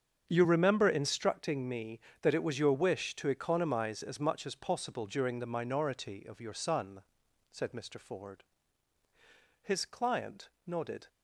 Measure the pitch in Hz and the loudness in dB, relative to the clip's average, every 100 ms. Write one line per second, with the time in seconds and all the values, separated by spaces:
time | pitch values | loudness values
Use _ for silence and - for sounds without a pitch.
0 | _ _ _ 170 175 170 185 208 202 151 | _ _ _ 6 8 8 6 6 6 4
1 | 143 - 196 - - 139 127 123 110 113 | 0 0 0 0 -2 -2 -2 -4 -6 -12
2 | - - 160 156 165 135 147 135 185 151 | -16 0 2 2 0 4 4 6 4 2
3 | - - 147 131 - 170 165 117 110 107 | -2 -4 -2 -2 0 0 2 0 -2 -4
4 | - 117 147 - 139 - - 175 - - | -8 -2 -2 -2 -8 -10 -4 -4 -4 -8
5 | 101 143 127 123 120 117 120 139 151 127 | -4 -2 -2 -2 -6 -4 -2 -2 -2 -4
6 | - 101 - 107 113 - - 156 98 98 | -10 -12 -14 -12 -12 -6 -2 -2 -2 -12
7 | _ _ _ _ _ - 127 120 - 110 | _ _ _ _ _ -6 -6 -6 -12 -14
8 | - 101 98 95 - _ _ _ _ _ | -10 -10 -10 -14 -20 _ _ _ _ _
9 | _ _ - - _ _ - 190 - - | _ _ -20 -20 _ _ -4 -4 -4 -2
10 | 240 208 107 104 - _ - 170 123 107 | 0 0 -4 -12 -20 _ -6 -6 -4 -8
11 | - _ | -12 _